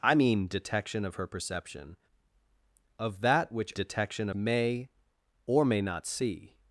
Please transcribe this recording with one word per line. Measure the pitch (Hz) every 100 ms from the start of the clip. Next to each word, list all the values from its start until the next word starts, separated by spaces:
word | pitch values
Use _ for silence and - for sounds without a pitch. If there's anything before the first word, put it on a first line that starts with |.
I | 120
mean | 151 127 107 92
detection | 98 - 107 - 110
of | 98
her | - 90
perception | 92 - 90 - 73 71 92 _ _ _ _ _ _ _ _ _ -
of | 113 95
that | 120 151 -
which | 113 107
detection | - 95 - 104 - 104
may | 98 107 120 117 120 131 _ _ _ _ _ -
or | 135
may | 139 107
not | 98 85 -
see. | - 127 82 95 _ _